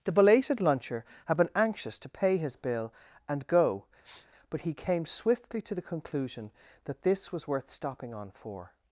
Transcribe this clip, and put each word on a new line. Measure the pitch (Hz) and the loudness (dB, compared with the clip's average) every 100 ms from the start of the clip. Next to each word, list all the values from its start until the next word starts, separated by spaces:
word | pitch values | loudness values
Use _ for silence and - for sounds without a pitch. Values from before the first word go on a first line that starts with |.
The | - | 2
belated | 180 202 240 - 254 | 6 8 8 4 0
luncher | 175 135 - 117 - - - | 2 2 -2 -8 -8 -16 -2
had | 160 | 2
been | 170 | 2
anxious | 190 220 208 - - | 2 0 -2 -8 -10
to | - | -12
pay | - 190 190 | -2 0 2
his | 151 | -2
bill | - 135 117 113 - - - - | -4 -4 -2 -4 -12 -20 -20 -8
and | 143 | -8
go, | 131 175 147 98 - _ - - - _ _ | 2 4 4 2 -8 _ -20 -20 -20 _ _
but | 143 | -6
he | 170 | -4
came | 143 - 175 | -6 -2 -2
swiftly | 160 - 220 240 - 226 | -2 -2 0 0 -2 -8
to | - | -6
the | 180 | -8
conclusion | - 165 - 147 131 - 104 _ - - | -6 -10 -6 -6 -4 -8 -14 _ -20 -16
that | - 135 | -12 -2
this | 190 190 - | 0 0 -2
was | 170 - | -8 -4
worth | 139 - | -4 -4
stopping | - 147 127 123 | -6 -6 -8 -10
on | 110 101 | -10 -12
for. | - 113 98 87 _ _ | -12 -12 -12 -14 _ _